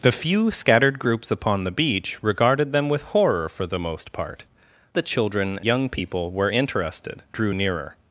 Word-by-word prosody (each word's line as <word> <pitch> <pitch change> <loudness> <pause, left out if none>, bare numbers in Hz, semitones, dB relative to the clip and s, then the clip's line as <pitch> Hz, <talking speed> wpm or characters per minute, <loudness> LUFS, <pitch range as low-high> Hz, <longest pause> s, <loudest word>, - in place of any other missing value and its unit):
The 125 - +6
few 200 - +1
scattered 135 - +5
groups 115 -3 -1
upon 100 -3 -1
the 95 - -3
beach 100 - 0
regarded 125 +7 +3
them 145 0 +1
with 145 0 0
horror 155 - +2
for 95 +3 -7
the 90 - -3
most 85 -2 -7
part, - - -9 0.5
the - - +2
children 100 -3 -1
young 125 +4 +2
people 90 -6 -5
were 100 +2 0
interested 125 - -2
drew 110 -3 -1
nearer. 95 -4 -3
110 Hz, 170 wpm, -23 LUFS, 95-135 Hz, 0.5 s, The